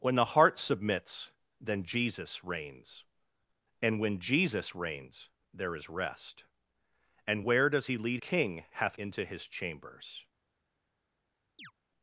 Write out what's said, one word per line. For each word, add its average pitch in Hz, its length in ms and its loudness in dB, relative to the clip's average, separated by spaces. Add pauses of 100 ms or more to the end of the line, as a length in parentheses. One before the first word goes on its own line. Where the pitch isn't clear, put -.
When 127 140 4
the 120 180 6
heart 160 240 8
submits, 104 720 0 (300)
then 104 240 -2
JESUS 101 600 -2
reigns. 76 600 -8 (800)
And 110 160 2
when 104 180 2
JESUS 117 560 0
reigns, 76 560 -8 (240)
there 90 220 -4
is 73 160 -10
rest. - 540 -6 (800)
And 107 180 -2
where 123 240 4
does 143 200 2
He 127 100 0
lead 117 240 -2
King 113 560 0
hath - 260 -2
into 101 300 -6
His 87 220 -10
chambers. - 760 -10 (1800)